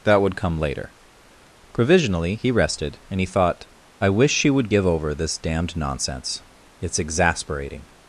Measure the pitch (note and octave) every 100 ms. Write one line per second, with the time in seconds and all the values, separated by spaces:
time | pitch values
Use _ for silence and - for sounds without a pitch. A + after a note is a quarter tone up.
0 | G#2+ G#2 G2 F#2 F#2 D#2+ D#2 B1 G1+ -
1 | - - - - - - - - A#2 F#3
2 | C3 F2 E2+ A2 B2+ A2+ D#2 - D2 -
3 | - G2 F#2 G2 F2 - - - _ _
4 | G2 G2 D3 - D3+ C#3 A2 G#2 F#2 D#2+
5 | D2+ D2 D#2+ - E2+ D#2+ E2+ E2 C#2+ C2+
6 | - C2 - - - - - - F2 -
7 | D#2 D#2 F2 - - D2 C#2 C#2+ - -